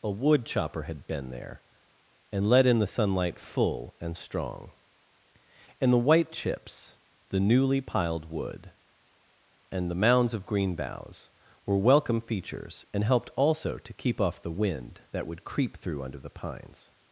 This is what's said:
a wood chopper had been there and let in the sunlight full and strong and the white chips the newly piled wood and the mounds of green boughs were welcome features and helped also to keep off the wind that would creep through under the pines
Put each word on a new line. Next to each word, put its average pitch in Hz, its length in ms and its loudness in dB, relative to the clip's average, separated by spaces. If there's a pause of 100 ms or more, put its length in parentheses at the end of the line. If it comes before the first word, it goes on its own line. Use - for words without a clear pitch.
a 107 60 -2
wood 123 380 2
chopper 80 360 -2
had 73 220 -8
been 69 240 -4
there 55 320 -10 (680)
and 101 180 0
let 127 160 8
in 120 140 6
the 104 80 4
sunlight 95 500 0
full 78 640 -2
and 85 160 -4
strong 62 540 -6 (1080)
and 123 140 4
the 120 120 4
white 160 260 4
chips - 680 -6 (320)
the 98 100 0
newly 131 420 4
piled 82 460 -2
wood 69 440 -8 (1000)
and 90 180 -2
the 87 80 -2
mounds 120 360 4
of 98 120 -6
green 98 300 0
boughs 50 540 -10 (360)
were 98 100 2
welcome 117 440 4
features - 760 -8
and 104 80 2
helped 117 280 2
also 135 460 0
to - 160 -14
keep - 280 -2
off 92 200 0
the 85 120 -6
wind 82 500 -2 (120)
that 90 160 -4
would 82 180 -8
creep - 320 -2
through 73 260 -4
under 67 160 -8
the 69 120 -12
pines 50 640 -12 (200)